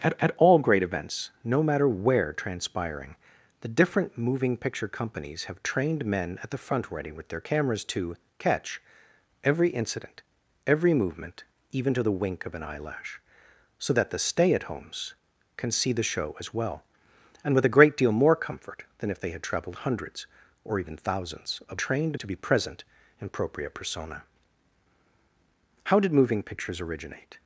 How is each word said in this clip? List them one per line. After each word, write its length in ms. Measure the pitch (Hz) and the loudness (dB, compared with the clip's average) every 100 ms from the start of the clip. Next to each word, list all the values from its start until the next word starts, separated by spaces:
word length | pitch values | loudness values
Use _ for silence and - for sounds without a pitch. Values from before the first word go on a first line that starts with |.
At 140 | 156 - | 0 0
at 140 | 156 - | -2 6
all 220 | 170 170 | 8 8
great 240 | 131 98 | 6 4
events, 480 | 90 85 85 - - _ | 2 -4 -6 -10 -12 _
no 180 | 113 131 | -2 0
matter 260 | 156 143 143 | 2 2 2
where 440 | 98 110 127 76 | 2 2 2 0
transpiring, 800 | 76 104 90 - 92 85 73 69 80 _ - _ _ | -4 -8 -8 -6 -6 -6 -8 -12 -18 _ -20 _ _
the 80 | 113 | -4
different 500 | 113 - 202 175 - | 2 4 4 -2 -2
moving 380 | 120 131 127 120 | -2 0 0 0
picture 320 | 135 - 104 | -4 -6 -8
companies 560 | - 113 - 73 80 | -6 -6 -6 -10 -12
have 180 | - 90 | -12 -8
trained 420 | - 131 147 160 | -4 -2 -2 -2
men 340 | 110 98 87 95 | 0 0 -2 -6
at 80 | - | -8
the 80 | 135 | -10
front 320 | - 135 101 | -4 -4 -2
ready 220 | 82 76 | -8 -8
with 160 | 76 - | -12 -10
their 120 | 82 | -10
cameras 440 | - 151 139 107 - | -2 0 0 -2 -4
to 240 | 104 85 85 _ _ | -4 -4 -8 _ _
"catch" 440 | 180 107 - - _ - _ _ _ _ | 0 0 -2 -14 _ -20 _ _ _ _
every 260 | 135 160 175 | 0 2 2
incident, 520 | 127 113 110 - - _ _ _ _ - | 0 -4 -6 -12 -20 _ _ _ _ 0
every 260 | 156 175 | 4 4
movement 520 | 151 92 80 82 - - _ _ | 4 2 -2 -14 -14 -20 _ _
even 240 | 135 127 | -2 0
to 80 | 123 | 2
the 160 | 110 95 | 2 0
wink 260 | 98 90 | -2 -4
of 120 | - 82 | -8 -8
an 80 | |
eyelash, 560 | 76 73 76 - - - _ _ - _ _ _ | -10 -10 -10 -12 -14 -16 _ _ -20 _ _ _
so 140 | - | 0
that 180 | 120 101 | 2 2
the 80 | - | -2
"stay 340 | - - 180 | -2 2 4
at 100 | 120 | 4
homes" 500 | - 76 - - - - _ _ _ - | 0 -12 -12 -12 -12 -14 _ _ _ -6
can 140 | 120 | -4
see 220 | - 131 | -2 0
the 100 | 113 | 0
show 320 | 107 - 78 - | -2 -2 -4 -6
as 120 | - | -6
well, 300 | 110 113 76 _ _ _ _ _ _ | -4 -4 -6 _ _ _ _ _ _
and 100 | 143 | 2
with 100 | 131 | 4
a 120 | 131 117 | 6 10
great 200 | 151 - | 10 8
deal 140 | 123 | 4
more 240 | 107 147 | 6 4
comfort 480 | 160 - 73 - - - _ | 4 -2 -10 -12 -16 -20 _
than 120 | 104 | -6
if 100 | 92 | -4
they 100 | 90 | -6
had 120 | 82 | -6
traveled 340 | - 85 87 87 143 | -4 -4 -4 -6 -2
hundreds, 400 | 110 85 - - _ _ _ | -2 -4 -12 -16 _ _ _
or 160 | - 101 | -4 -4
even 160 | 80 78 | -4 -6
thousands, 680 | - 95 87 - - - - | -4 -4 -6 -10 -10 -12 -10
of 100 | 101 | -8
trained 420 | - 135 160 | -2 0 0
to 160 | 143 101 | -4 -6
be 80 | 92 | -8
present 480 | - 123 - - - _ _ _ | 2 2 2 -10 -20 _ _ _
in 80 | 101 | -10
propria 400 | - 90 - 71 | -4 -4 -4 -8
persona. 540 | - - 82 80 76 - _ _ _ _ _ _ _ _ _ _ _ _ _ _ _ | -8 -10 -8 -8 -12 -16 _ _ _ _ _ _ _ _ _ _ _ _ _ _ _
How 160 | - 202 | 2 4
did 140 | 196 | 6
moving 320 | 147 123 107 | 4 4 2
pictures 360 | - - - 87 | -4 -10 -8 -6
originate? 540 | 85 80 76 69 _ - | -6 -6 -8 -14 _ -20